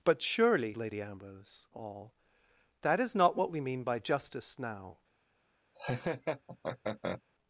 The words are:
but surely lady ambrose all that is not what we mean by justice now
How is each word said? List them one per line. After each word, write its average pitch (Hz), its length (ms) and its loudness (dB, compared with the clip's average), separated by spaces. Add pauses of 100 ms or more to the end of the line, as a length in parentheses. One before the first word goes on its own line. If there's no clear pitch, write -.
but 160 180 6
surely 170 540 2
lady 110 260 -4
ambrose 98 720 -14
all 107 380 -12 (720)
that 160 180 4
is 247 140 -2
not 180 220 6
what 185 160 0
we 160 80 -2
mean 131 240 -2
by 120 140 2
justice - 600 -2
now 101 400 -8 (2500)